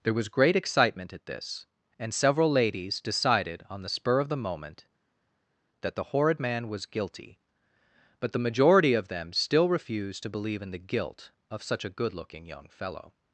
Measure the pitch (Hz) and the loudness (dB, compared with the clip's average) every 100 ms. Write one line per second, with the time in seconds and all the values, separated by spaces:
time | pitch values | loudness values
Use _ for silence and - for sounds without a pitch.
0 | 113 110 107 - 143 180 - - 117 92 | 0 -2 -2 4 4 4 0 2 2 0
1 | 92 - - 65 - - - _ _ _ | -14 -14 -10 -10 -10 -14 -16 _ _ _
2 | 113 - 139 143 160 139 113 95 92 - | -6 2 2 4 4 4 2 0 -8 -6
3 | - - 135 110 85 82 - 98 90 - | -4 0 2 2 0 -10 -12 -12 -10 -6
4 | - 127 143 147 104 82 76 - _ _ | 0 0 0 -4 -4 -6 -10 -16 _ _
5 | _ _ _ _ _ _ _ _ 98 - | _ _ _ _ _ _ _ _ -6 -4
6 | 92 139 151 156 123 120 117 104 - 110 | -2 2 2 2 -2 -4 -4 -8 -4 -4
7 | 98 - - - _ _ _ _ _ _ | -4 -6 -18 -20 _ _ _ _ _ _
8 | _ _ 123 123 120 117 143 190 151 117 | _ _ -2 0 0 6 8 8 6 2
9 | 95 90 82 - - 147 175 175 - 110 | 0 -6 -4 -4 2 2 2 0 -2 -6
10 | 98 95 110 107 107 104 98 90 95 120 | -4 -8 -8 -6 -4 -6 -8 -10 -4 -4
11 | 78 - - _ _ 107 - 117 101 98 | -4 -10 -20 _ _ -12 -4 -4 -4 -4
12 | 117 90 76 80 82 71 76 _ 95 76 | -4 -4 -14 -16 -14 -16 -16 _ -8 -8
13 | - _ _ | -14 _ _